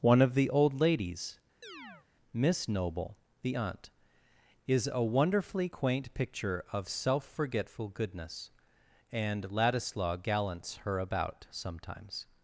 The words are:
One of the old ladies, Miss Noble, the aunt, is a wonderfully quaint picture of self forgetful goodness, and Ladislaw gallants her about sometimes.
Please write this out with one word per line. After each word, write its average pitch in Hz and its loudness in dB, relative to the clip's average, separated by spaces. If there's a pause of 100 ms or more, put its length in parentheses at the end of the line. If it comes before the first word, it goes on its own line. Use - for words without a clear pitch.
One 123 8
of 127 4
the 135 4
old 143 4
ladies, 110 0 (920)
Miss 139 0
Noble, 87 -2 (240)
the 131 -2
aunt, - -6 (760)
is 127 2
a 127 0
wonderfully 180 2
quaint 135 -2
picture 98 -2
of 98 -4
self 139 -2
forgetful 117 -4
goodness, 90 -8 (600)
and 104 -4
Ladislaw 107 0
gallants 101 -2
her 98 -2
about 92 -2
sometimes. 90 -10 (180)